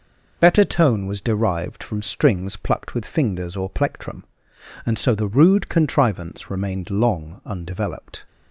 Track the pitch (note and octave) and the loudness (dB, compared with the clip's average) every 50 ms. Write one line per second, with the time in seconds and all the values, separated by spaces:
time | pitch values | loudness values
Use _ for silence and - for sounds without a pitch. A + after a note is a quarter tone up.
0 | _ _ _ _ _ _ _ _ - - - G#3+ G3+ - - - E3+ C#3 A2+ G2+ | _ _ _ _ _ _ _ _ 4 4 6 4 2 4 4 4 4 4 4 2
1 | G2 G2 G2+ G2+ - A#2+ A2 G#2 A2+ G2+ F2 E2+ F2 F#2 - - - - A2 G#2 | -2 -4 -4 -4 -2 -2 0 2 2 0 0 -2 -4 -6 -8 -12 -10 -6 -6 -4
2 | G#2+ - - _ - C3+ G2+ F2 F#2 G2 - - - - - - - - - B2 | -2 -4 0 _ 2 2 2 2 -4 -8 -8 -6 -2 -2 -2 -2 -4 -8 -8 -6
3 | A2 - - E3 C#3+ A2 F#2 F2 F2+ F2 F#2+ G2+ F#2 F#2 - - C#3+ C3+ - - | -8 -4 -2 -2 0 0 -2 -4 -6 -6 -6 -6 -6 -4 -2 -2 -2 -2 -2 -8
4 | - - E2+ F2+ - _ _ _ _ _ _ _ - - - - - A#2+ A2+ - | -12 -10 -10 -12 -16 _ _ _ _ _ _ _ -20 -20 -20 -8 -4 -2 -2 0
5 | - C3 A2+ G2+ G#2+ G2+ G2+ C3 D#3 F#3 G3 G3+ - - - E3+ D#3 C#3 - D3+ | 2 0 2 0 0 0 4 6 6 6 6 2 -2 0 0 0 0 2 2 2
6 | C3 A2 F#2+ F#2 E2+ E2+ - - - - F#2+ F#2 G2+ G2 F#2+ F#2+ F2+ - F#2+ G2+ | 2 2 0 -4 -8 -10 -10 -12 -8 -6 -4 -2 -2 -2 -2 -4 -4 -2 0 2
7 | A#2 A#2+ G2 D#2+ D#2 D#2 E2 - _ - G#2 F2+ E2+ E2+ F#2 F#2 G#2+ F#2 - - | 2 2 0 -2 -6 -12 -14 -14 _ -8 -6 -6 -6 -6 -4 -4 -4 -4 -6 -10
8 | _ - - - - _ _ _ _ _ | _ -16 -18 -18 -18 _ _ _ _ _